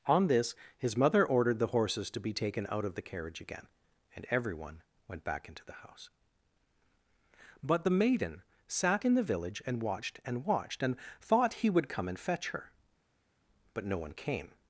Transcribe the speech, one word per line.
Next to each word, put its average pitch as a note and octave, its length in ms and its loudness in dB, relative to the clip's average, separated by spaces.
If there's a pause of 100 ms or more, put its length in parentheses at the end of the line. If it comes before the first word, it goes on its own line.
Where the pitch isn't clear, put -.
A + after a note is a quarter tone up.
On F3+ 220 6
this A#2+ 280 2 (220)
his A2+ 200 -2
mother D#3 280 6
ordered A#2+ 340 2
the A2+ 80 2
horses A2 440 0
to - 80 -6
be G#2+ 140 -4
taken G#2 360 -2
out G#2 160 -2
of F#2 100 -6
the G#2 80 -6
carriage E2 380 -8
again, - 260 -12 (480)
and - 140 -10
everyone D#2+ 520 -4 (260)
went E2+ 160 -10
back D2+ 240 -6
into D#2+ 180 -18
the - 80 -14
house. - 360 -18 (1500)
But E3 220 0
the F#3 60 4
maiden F#3 540 2 (240)
sat F#3+ 360 0
in B3 120 6
the B3 80 2
village F#2+ 420 -2
and B2 160 -2
watched G#2+ 420 -4
and B2 220 -6
watched, F3 360 -2
and B2+ 140 0 (240)
thought A#3 460 2
he G#3+ 40 6
would E3+ 200 2
come F#2 180 -4
and F#2 100 -4
fetch - 320 -4
her, - 220 -10 (1000)
but G#2 120 -4
no G2 120 0
one D#2+ 160 -6
came. - 400 -6 (160)